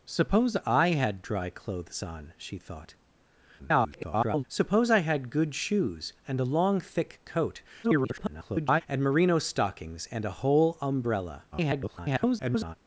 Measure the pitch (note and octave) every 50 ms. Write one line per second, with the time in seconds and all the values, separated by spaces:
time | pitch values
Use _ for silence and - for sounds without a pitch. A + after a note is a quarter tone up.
0 | _ - - - D3+ - F#3+ G#3+ B3 B3 G3+ - - A2+ A#2 C3+ E3 F3+ E3+ D3
1 | C3 A2 G2+ F#2 - - A2 G2 F2+ F2+ - - - - G2 F2+ F2 - - -
2 | G#2 F2 E2 D#2+ D2+ D2 - _ - - - F2 - - F2 D2+ D#2+ - - _
3 | _ _ _ _ _ _ _ _ _ _ - - C#2+ - D#3+ C3+ A#2 D2+ - -
4 | - E2+ F2+ G#2+ B2 A2+ - D3+ C3 _ - - F3+ - F#3+ A3 A#3+ A#3 A#3 G3+
5 | D#3+ D#3+ D#3 C#3 C3 A#2+ A2+ D3 D#3+ D3+ C3+ - - - G#3 G#3 D#3+ G#2+ E2+ D#2
6 | - - - _ _ - C3 B2+ C3 B2 C#3 D#3+ F3+ G3 G3+ F#3 - - - F3
7 | D#3+ - - - _ - - E3 D3+ F#2+ - - - - - - - A3+ F3 C#3+
8 | C3 - - - - - D2+ D#2 - - G2+ B2+ D3+ C3 C#3 E3 - - C#3+ C3+
9 | C#3 C#3 C#3 D#3+ F3+ F3+ E3+ D#3 - - - - A2 F#2+ - - - D#2+ E2 E2
10 | - - - A#2 G#2 G2+ F2 - - C3+ C#3+ D3+ D#3+ E3 E3 - C#3+ C#3 C#3 C3+
11 | A#2 A#2+ A2+ G2 F2+ E2+ C#2+ C#2+ - _ - - E3+ C#3+ C#3 C#3 B2+ - - -
12 | - D#3 C3+ B2 - B3 B3+ G#3 - B2+ B2 A2+ G#2 E2 E2 _ _